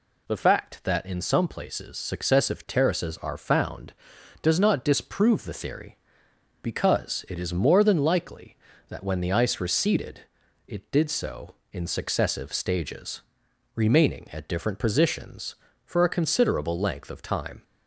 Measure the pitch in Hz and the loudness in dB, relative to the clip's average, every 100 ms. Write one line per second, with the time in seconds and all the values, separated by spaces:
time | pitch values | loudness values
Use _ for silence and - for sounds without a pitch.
0 | _ _ _ 107 175 196 - - - 87 | _ _ _ 2 4 2 0 -8 -2 -2
1 | 95 90 - 147 180 - 85 - - - | -2 -6 0 2 2 -4 -10 -12 -12 -12
2 | - - - 135 - 80 - 139 131 - | -8 -6 2 2 2 -6 -2 0 2 0
3 | 82 80 76 71 - 151 85 65 62 - | -4 -4 -8 -8 0 0 0 -6 -14 -18
4 | - - - - 160 160 208 151 147 143 | -20 -20 -20 -2 2 4 4 2 2 0
5 | - - 220 214 - - 73 57 - _ | -2 2 4 4 -2 -8 -8 -10 -14 _
6 | _ _ _ _ _ _ 123 - 196 127 | _ _ _ _ _ _ -6 2 2 2
7 | - - - 85 87 87 117 185 208 180 | 0 -10 -6 -6 -2 2 4 6 6 4
8 | 143 180 - - - _ _ - _ - | 2 0 -2 -16 -16 _ _ -20 _ -6
9 | 98 92 87 101 120 - 90 - 214 202 | -2 0 2 2 2 0 -2 -2 0 0
10 | - - - _ _ _ _ 101 _ 143 | -2 -12 -20 _ _ _ _ -10 _ 0
11 | 156 - 69 60 - _ _ 92 85 - | 2 -2 -6 -8 -14 _ _ -6 -4 -4
12 | - - 101 - 67 - - 92 78 - | -2 0 0 0 -6 -6 -2 -2 -2 -8
13 | - - _ _ _ _ _ - 110 143 | -12 -14 _ _ _ _ _ 0 4 6
14 | 139 67 - 78 - 85 107 98 110 110 | 4 0 -10 -12 -4 -4 -2 -2 0 4
15 | 160 - 50 101 - - _ _ _ 175 | 2 0 -10 -12 -14 -14 _ _ _ 0
16 | 175 - 160 - 208 80 78 85 98 71 | 0 0 0 2 2 2 0 0 0 -2
17 | - 71 - 92 73 - _ _ | -10 -12 -4 -4 -4 -12 _ _